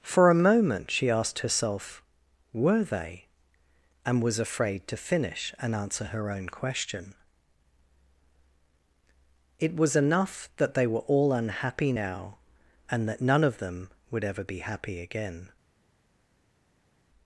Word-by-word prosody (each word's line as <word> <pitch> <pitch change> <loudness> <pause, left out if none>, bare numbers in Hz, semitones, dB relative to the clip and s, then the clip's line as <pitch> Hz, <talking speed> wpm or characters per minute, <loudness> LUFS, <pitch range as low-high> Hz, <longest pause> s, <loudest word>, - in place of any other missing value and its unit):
For 180 -1 +7
a 170 +1 +6
moment 210 0 +5
she 130 -2 +2
asked 110 0 0
herself, 110 -4 -1 0.5
"Were 170 - +3
they?" 90 - -7 0.8
and 120 -1 +2
was 115 -1 +1
afraid 105 -4 -2
to - - -6
finish - - -2
and 115 -2 -2
answer 100 -2 -4
her 105 -2 -5
own 95 -3 -7
question. 105 -7 -5 2.5
It 160 +1 0
was 160 -2 +3
enough 165 +6 +2
that - - +1
they 130 -2 +3
were 115 0 -2
all 140 -1 +4
unhappy 125 +4 -1
now 105 -2 -5 0.5
and 115 -2 -1
that 110 - -6
none 135 +4 +5
of 135 -8 +3
them 90 -1 -9 0.2
would 115 -2 -4
ever 100 -1 -4
be 95 0 -8
happy 100 -2 -8
again. 95 -1 -8
115 Hz, 130 wpm, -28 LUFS, 100-140 Hz, 2.5 s, For